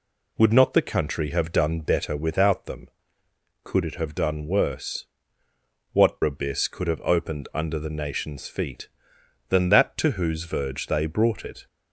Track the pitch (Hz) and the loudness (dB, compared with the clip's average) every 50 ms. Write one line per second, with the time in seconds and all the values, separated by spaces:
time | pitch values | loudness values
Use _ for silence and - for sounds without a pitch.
0 | _ _ _ _ _ _ _ - 113 107 110 127 131 - - 160 - - - - | _ _ _ _ _ _ _ 4 4 6 8 6 6 6 4 0 0 2 -2 -2
1 | 78 73 - - 78 73 76 85 82 80 - 90 76 78 82 82 76 - 82 73 | -2 0 -2 -4 -4 0 0 0 -2 2 2 2 2 2 0 -2 0 0 0 0
2 | - - 76 73 78 80 - - 95 101 95 - _ - 67 62 64 - _ _ | 0 -4 -4 -2 -2 -2 2 2 2 2 2 0 _ -10 -10 -10 -12 -20 _ _
3 | _ _ _ _ _ _ _ _ _ _ _ _ _ - - 95 80 80 - - | _ _ _ _ _ _ _ _ _ _ _ _ _ -2 0 0 0 0 -4 -4
4 | 82 76 76 87 82 78 76 76 76 76 92 104 90 73 65 65 - - - - | -6 -4 -2 -2 -2 -2 -2 -4 -4 -2 0 0 0 0 -2 -6 -10 -10 -10 -12
5 | - _ _ _ _ _ _ _ _ _ _ _ _ _ _ _ _ _ _ 98 | -14 _ _ _ _ _ _ _ _ _ _ _ _ _ _ _ _ _ _ 4
6 | 98 - - _ 80 76 69 - 69 69 69 - - - - - 92 85 80 - | 4 4 4 _ -2 -2 0 -2 -4 -4 -2 -4 -6 -6 -6 -4 -2 -2 -2 -2
7 | - - 90 87 - - 78 73 69 - - 76 80 80 80 78 76 78 78 76 | 0 0 0 0 0 -4 -6 -6 -8 -6 -6 -4 -4 -2 -4 -4 -4 -4 -4 -4
8 | 73 73 71 - - 78 73 67 - - - - 90 71 64 - - _ _ _ | -4 -4 -6 -6 -6 -8 -10 -10 -12 -8 -4 -4 -4 -4 -6 -12 -16 _ _ _
9 | _ _ _ _ _ _ _ _ _ _ 95 92 92 90 95 117 135 - _ - | _ _ _ _ _ _ _ _ _ _ 0 2 4 4 4 4 4 2 _ -2
10 | - 156 110 90 87 82 80 80 82 - - 73 69 67 67 - - - 78 76 | -2 -2 0 0 -2 -2 -2 -4 -6 -6 -4 -4 -4 -4 -6 -8 -4 -2 -2 0
11 | 80 78 - 107 110 117 104 - - - - - - _ _ _ _ _ | 0 -2 0 0 0 0 0 -4 -10 -12 -12 -12 -20 _ _ _ _ _